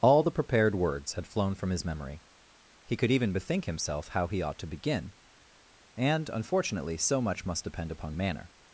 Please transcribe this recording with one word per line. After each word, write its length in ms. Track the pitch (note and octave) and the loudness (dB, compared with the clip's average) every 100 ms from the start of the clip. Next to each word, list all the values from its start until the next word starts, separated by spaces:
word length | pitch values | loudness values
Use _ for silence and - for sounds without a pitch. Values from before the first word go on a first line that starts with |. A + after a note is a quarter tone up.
All 220 | A#2+ D3 | 8 8
the 80 | D#3 | 6
prepared 420 | E3+ - A#2+ A2 | 0 2 4 4
words 400 | G2 F2 C#2+ C#2+ | 4 2 0 -6
had 140 | - - | -8 -4
flown 280 | G#2+ G2 | 0 0
from 140 | F#2+ F#2 | 0 0
his 160 | F2+ | 0
memory. 360 | E2+ D2+ C#2 D2 - - - - - - | -2 -4 -8 -12 -18 -20 -20 -20 -20 -20
He 140 | - A#2+ | -6 0
could 140 | A2+ | 4
even 220 | C3 A2+ | 4 4
bethink 320 | F#2 - F#3 | 0 -2 -4
himself 440 | - D#2+ - D2 - | -2 -4 -4 -4 -2
how 180 | F#2+ E2+ | -2 0
he 140 | G2 | 0
ought 160 | D#2 D2 | -2 -4
to 80 | D#2 | -8
begin. 460 | D#2 D3 B2 F#2 - - - - - - - - | -6 -2 -2 -4 -16 -20 -20 -20 -20 -20 -20 -18
And, 340 | - C3 D#3 D#3 | -2 0 0 -2
unfortunately, 680 | A2 A2 F#3+ - F#2+ D2 E2 | -6 0 0 0 -4 -4 -2
so 240 | - C3+ | 0 0
much 240 | A2+ F2+ | 0 -2
must 180 | F2+ E2+ | -4 -4
depend 280 | - - E2 | -6 -6 -6
upon 260 | D#2 D#2 D#2 | -6 -6 -2
manner! 360 | F#2+ D2+ F2 - - | -2 -4 -10 -20 -20